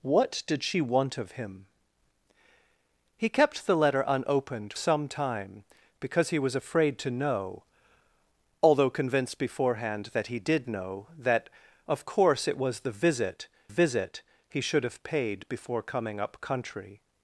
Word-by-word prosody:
What 470 - +3
did 155 -5 -1
she 180 - +2
want 130 -1 +1
of 110 -8 -7
him? 95 -6 -10 1.5
He 225 +1 0
kept 295 +5 +3
the 195 - +6
letter 145 -4 +4
unopened 135 -5 -1
some 150 -4 +1
time, 105 -9 -5 0.3
because 170 -1 +1
he 165 - +1
was 135 -1 0
afraid 150 +2 +2
to 135 - -3
know, 125 -7 -3 1.0
although 145 -4 +7
convinced 135 -3 -1
beforehand 115 -5 -2
that - - -1
he 120 0 -5
did 155 -2 0
know 95 -1 -7
that, 120 -3 +2 0.4
of - - -1
course, - - +4
it - - 0
was 130 -4 -2
the 130 - -4
visit 145 +9 0 0.2
visit 140 +6 +1 0.3
he - - -3
should - - +1
have - - -6
paid 110 - -3
before 120 -2 -5
coming 110 -5 -5
up 105 - -6
country. 105 -6 -7
130 Hz, 145 wpm, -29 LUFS, 110-145 Hz, 1.5 s, although